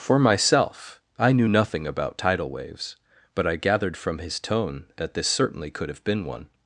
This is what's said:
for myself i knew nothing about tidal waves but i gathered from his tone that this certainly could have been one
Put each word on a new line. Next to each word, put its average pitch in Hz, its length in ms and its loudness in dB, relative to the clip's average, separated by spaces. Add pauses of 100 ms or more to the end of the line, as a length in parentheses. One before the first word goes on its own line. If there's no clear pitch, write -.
for 131 160 2
myself - 800 2 (200)
i 120 140 6
knew 120 160 4
nothing 104 360 2
about 71 360 -6
tidal 85 320 0
waves - 460 -12 (360)
but 87 140 -2
i 82 100 0
gathered 98 400 0
from 82 220 -6
his 78 200 -8
tone 85 460 -4 (120)
that 82 180 -6
this - 120 -4
certainly 80 440 -2
could - 180 -8
have - 160 -14
been 104 220 -2
one 62 220 -10 (160)